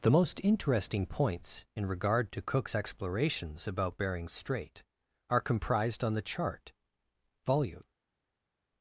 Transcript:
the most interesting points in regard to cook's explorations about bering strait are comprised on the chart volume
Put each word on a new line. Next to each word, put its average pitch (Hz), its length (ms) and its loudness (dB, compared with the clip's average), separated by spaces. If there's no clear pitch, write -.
the 113 80 6
most 156 360 4
interesting 120 640 2
points - 580 -2
in 104 100 -2
regard 101 460 0
to 104 100 -6
cook's - 360 0
explorations 95 920 -2
about 92 300 -2
bering 90 320 -4
strait - 540 -6
are 123 140 4
comprised 113 600 0
on 110 100 2
the 107 80 0
chart - 500 -4
volume 127 380 0